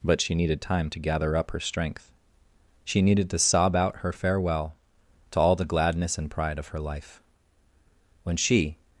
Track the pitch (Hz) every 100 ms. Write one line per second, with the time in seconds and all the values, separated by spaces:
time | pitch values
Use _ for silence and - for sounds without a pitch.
0 | 87 82 - 85 85 78 - 90 78 82
1 | 78 78 78 80 - 80 - - 80 -
2 | _ _ _ _ _ _ _ _ - 104
3 | 95 101 92 82 - 87 92 90 92 -
4 | 90 - 92 95 90 80 78 - _ _
5 | _ _ _ - 82 90 82 82 82 85
6 | 85 - 78 - 78 73 73 78 76 73
7 | - - _ _ _ _ _ _ _ _
8 | _ _ - 85 - 120 76 - _ _